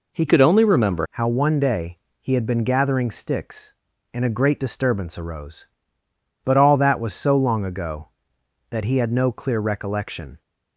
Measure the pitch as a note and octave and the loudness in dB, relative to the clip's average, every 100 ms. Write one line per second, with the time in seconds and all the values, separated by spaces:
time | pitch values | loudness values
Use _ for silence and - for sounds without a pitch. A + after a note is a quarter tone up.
0 | _ - D#3+ D3+ C3+ G3+ A3 D#3+ G#2 E2+ | _ -4 2 6 6 6 4 4 2 0
1 | D#2+ - A#2 A#2+ D3 D3+ C3+ G2 E2+ - | -4 -2 -2 0 0 2 0 0 -4 -10
2 | _ _ - B2+ A2+ A#2 A2+ B2+ C#3 C3 | _ _ -2 -2 0 0 0 0 0 0
3 | B2 - - B2 - - - _ _ _ | -2 -6 -4 -6 -6 -18 -18 _ _ _
4 | _ A#2+ B2 A2 C#3 - B2+ - C3 G#2 | _ -4 -2 2 0 0 -4 -2 0 0
5 | F2 - E2 D#2 D2 - - _ _ _ | -4 -8 -10 -10 -12 -16 -20 _ _ _
6 | _ _ _ _ - C3+ C#3+ C#3+ C#3 A2 | _ _ _ _ 0 4 6 6 2 0
7 | A2 - D3 C#3 C3 A2+ F#2+ F#2 E2 D#2 | -4 -2 0 2 2 0 -2 -6 -6 -8
8 | - _ _ _ _ _ _ A2+ G#2 C3 | -12 _ _ _ _ _ _ -6 -2 0
9 | A#2 A#2+ B2+ - - A2+ G#2+ G2+ G2+ G#2 | 0 0 0 -2 -4 -2 -2 -4 -4 -6
10 | G#2 - C#2 D2 _ _ _ | -6 -10 -12 -16 _ _ _